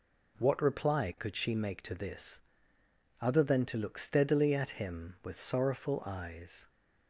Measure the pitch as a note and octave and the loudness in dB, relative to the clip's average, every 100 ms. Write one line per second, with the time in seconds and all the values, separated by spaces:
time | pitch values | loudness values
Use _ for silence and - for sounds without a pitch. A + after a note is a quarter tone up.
0 | _ _ _ - A#2+ - D3 - D3 D3 | _ _ _ 2 2 4 0 2 0 2
1 | F#2+ - G#2+ - - A2 G#2+ F#2 - F2+ | 0 -4 -6 -2 -2 0 -2 -4 -8 -6
2 | F#2+ - - - _ _ _ _ _ _ | -6 -6 -10 -10 _ _ _ _ _ _
3 | _ _ A#2+ C#3+ C#3 C3 B2 A2+ G#2 - | _ _ 2 4 4 4 2 -2 -4 -6
4 | - D3 C#3 D3 D3 C#3 C3+ - F#2+ E2 | 0 2 4 4 4 2 -2 -4 -6 -6
5 | E2+ F2+ - - - B2+ C3+ B2+ - C#3 | -10 -10 -12 -6 -2 2 0 0 -4 -4
6 | G2+ F#2+ E2+ E2 F2+ - - _ _ _ | -4 -6 -8 -10 -14 -16 -18 _ _ _